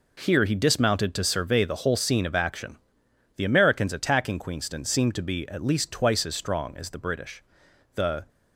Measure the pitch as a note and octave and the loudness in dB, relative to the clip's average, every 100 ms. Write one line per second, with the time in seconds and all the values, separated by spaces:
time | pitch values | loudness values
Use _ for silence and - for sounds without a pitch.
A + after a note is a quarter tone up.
0 | _ - - D#3+ G2+ G2+ C#3+ - A2+ G2+ | _ -6 4 4 4 2 2 4 2 2
1 | G2+ F#2 F2+ F#2+ F2+ A#2+ F2+ D#2 C3+ A#2+ | 0 0 -2 -2 2 2 2 0 0 0
2 | - B2 F2 F2 E2+ - - - _ _ | 2 0 2 0 -2 -6 -14 -16 _ _
3 | _ _ _ - G2 D3+ F#3 A#2 G2 F2 | _ _ _ -4 2 6 4 4 -2 -2
4 | - C3+ A#2+ F2+ - E2 - D#2 C2+ - | 2 2 2 -6 -6 -8 -8 -8 -2 2
5 | B2 G#2 F2 F2+ - F#2 A2+ D#3 - - | 2 0 -4 -4 -6 -4 -2 -2 -2 0
6 | A#2+ A2 D#2+ - - F2 C2 F2 E2+ - | 2 2 -2 -6 -2 -4 -4 -10 -12 -8
7 | F2+ E2+ - - _ _ _ _ _ - | -6 -6 -8 -16 _ _ _ _ _ -2
8 | F2+ D#2 - _ _ | -2 -2 -10 _ _